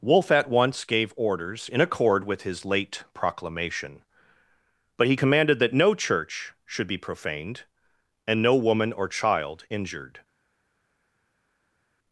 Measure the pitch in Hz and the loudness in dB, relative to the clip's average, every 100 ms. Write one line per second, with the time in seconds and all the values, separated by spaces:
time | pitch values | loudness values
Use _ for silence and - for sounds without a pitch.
0 | 110 180 - 147 139 120 127 - - 113 | 6 4 6 2 4 2 2 0 -2 0
1 | 110 - 110 92 85 110 - 123 175 - | 0 -2 -2 -2 -6 -10 -4 0 2 4
2 | 117 98 98 98 98 87 98 98 98 - | 2 2 0 -6 -4 -8 -2 -2 -2 -12
3 | - - 90 - 85 82 85 - 69 69 | -16 -4 -4 -4 -10 -6 -6 -6 -10 -16
4 | _ _ _ _ _ _ _ _ _ - | _ _ _ _ _ _ _ _ _ -2
5 | 120 135 135 147 151 135 120 131 190 214 | 0 2 2 4 2 2 2 4 2 2
6 | - 92 78 - - _ _ - 95 92 | -2 -2 -2 -12 -14 _ _ -8 -6 -6
7 | - 82 87 76 85 123 - _ _ _ | -8 -8 -8 -8 -10 -12 -16 _ _ _
8 | _ _ - 110 117 131 113 110 110 104 | _ _ -2 2 4 4 2 2 0 -2
9 | 98 - 113 87 73 82 - 107 92 82 | -6 -2 0 0 -4 -12 -10 -8 -8 -10
10 | 67 - _ _ _ _ _ _ _ _ | -16 -20 _ _ _ _ _ _ _ _
11 | _ _ _ _ _ _ _ _ _ _ | _ _ _ _ _ _ _ _ _ _
12 | _ | _